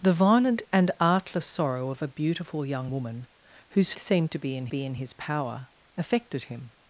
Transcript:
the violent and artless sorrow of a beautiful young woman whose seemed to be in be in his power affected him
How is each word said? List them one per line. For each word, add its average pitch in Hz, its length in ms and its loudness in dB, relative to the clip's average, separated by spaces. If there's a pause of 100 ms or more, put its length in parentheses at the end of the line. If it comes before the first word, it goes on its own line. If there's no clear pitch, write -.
the 185 100 6
violent 226 500 4 (100)
and 180 160 4 (100)
artless 175 460 2
sorrow 131 460 -2
of 127 100 -6
a 151 60 -2
beautiful 156 580 -4
young 131 260 -4
woman 123 380 -6 (440)
whose 190 260 4
seemed 165 340 2
to 160 60 -6
be 135 180 -4
in 127 120 -6
be 139 180 -4
in 135 120 -6
his 123 180 -6
power 131 540 -6 (280)
affected 175 500 -2
him 123 260 -12 (180)